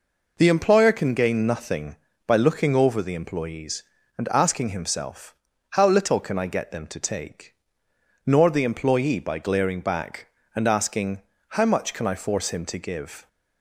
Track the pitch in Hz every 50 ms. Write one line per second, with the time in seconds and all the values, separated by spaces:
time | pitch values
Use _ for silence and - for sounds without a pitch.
0 | _ _ _ _ _ _ _ _ 165 175 170 160 - - 208 220 220 226 220 -
1 | 170 135 120 127 123 117 117 113 110 117 117 - - - 92 76 76 73 73 _
2 | _ _ _ _ _ - 117 110 117 156 160 - - 147 135 131 131 131 117 110
3 | 90 90 87 82 82 - - 87 80 82 80 80 78 73 - - _ _ _ _
4 | _ _ _ - 120 - - 131 165 175 - - 127 107 95 95 85 - - 82
5 | 69 65 - - - - _ _ _ _ _ _ _ _ - - 196 196 190 202
6 | 190 - 127 104 - - 101 92 92 90 87 92 - - - 82 78 78 - 82
7 | - - 110 87 73 - - - - - _ _ _ _ _ _ _ _ _ _
8 | _ _ _ _ _ 131 139 147 165 175 151 147 131 120 110 - - 135 131 127
9 | 131 151 131 90 - - 78 82 - 98 95 95 95 95 92 90 - 95 90 85
10 | - - - - - _ _ _ _ _ _ 113 110 113 107 104 101 - - 110
11 | 101 98 98 98 _ _ _ _ _ _ - - 220 226 202 - - - - -
12 | 120 101 95 - - - 104 98 - - - 90 82 - - 92 - - 90 80
13 | 71 - - - _ _ _ _ _ _ _ _